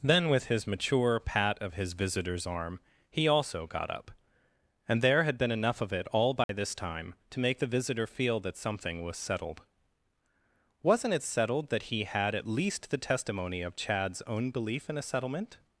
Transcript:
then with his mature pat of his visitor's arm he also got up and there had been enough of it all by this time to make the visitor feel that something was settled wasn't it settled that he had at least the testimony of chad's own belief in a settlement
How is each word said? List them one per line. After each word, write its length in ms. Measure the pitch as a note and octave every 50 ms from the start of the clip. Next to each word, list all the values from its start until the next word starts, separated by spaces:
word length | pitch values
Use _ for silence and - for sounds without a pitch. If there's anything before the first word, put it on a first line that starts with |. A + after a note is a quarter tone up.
| -
then 260 | C3+ D#3+ F3+ E3+ D#3+
with 180 | C#3+ B2+ -
his 200 | - A#2+ A2 -
mature 520 | G#2+ G2+ F2+ - - C#3+ B2+ B2 A#2+ A#2 A2+
pat 420 | - - - G#2+ G2+ G#2 G#2 -
of 140 | G#2+ F#2+ E2
his 180 | G2 G2 F2+ F2
visitor's 540 | F2 G2 F#2 - F#2+ E2+ F2+ F2+ F2 -
arm 320 | F2+ F2 E2+ E2 E2+ F2+ - _ _ _ _ _ _
he 180 | - E3 D#3
also 400 | D#3 D3 D3+ C#3 - - E2+ E2
got 220 | D#2+ - E2 E2 -
up 220 | - - - - - _ _ _ _ _ _ _ _ _ _ _ _ _ _
and 160 | - A2+ A#2 B2+
there 200 | B2+ C#3 D#3 E3
had 120 | D3+ B2+
been 140 | A#2+ C3 A#2+
enough 280 | A2+ A2 G#2+ A#2 A#2+ -
of 140 | A#2 F#2+ G#2
it 140 | F2+ -
all 260 | - - A2 A2+ C3 C3+
by 200 | - A#2+ - G2+
this 200 | G2+ G2+ - -
time 400 | - G2+ F2 E2 D#2+ E2 F2 - _ _ _
to 100 | - C3+
make 200 | B2 B2 C3 -
the 80 | C#3+
visitor 400 | B2 A#2+ B2+ B2 - B2+ A#2 A2+
feel 320 | - - - B2+ A#2+ A2+ A2
that 180 | F#2+ F#2+ -
something 460 | - - A2+ G#2 G2+ - F2 E2+ E2+ E2+
was 140 | E2+ E2+
settled 460 | - - - G2 F2 F2 E2 D#2+ - - _ _ _ _ _ _ _ _ _ _ _ _ _ _ _ _ _ _ _ _ _ _ _
wasn't 320 | - D#3+ G#3+ A#3 - A#3+ F#3+
it 80 | C#3+
settled 480 | - - - A#2+ A2+ G#2+ B2 D3 D3+ -
that 140 | A#2+ A2 -
he 220 | - - G#2+ G2+
had 280 | - - G#2+ G2+ G#2 A2
at 140 | G2+ -
least 420 | - G#2+ B2 F3+ G2+ - - - -
the 80 | -
testimony 640 | C3+ - - C3 B2+ - - G#2 F#2+ F2+ F2+ F2+ F2+
of 140 | F2 F2+ -
chad's 480 | - - - G#2 G2 G2 F#2+ F#2 - -
own 260 | - A2+ G#2+ B2 B2+
belief 400 | B2 B2+ A2+ G#2+ A#2 D3 - -
in 80 | D3+
a 60 | C#3+ -
settlement 560 | - - C3 B2+ B2+ C3+ E3+ A3 - - - _ _ _ _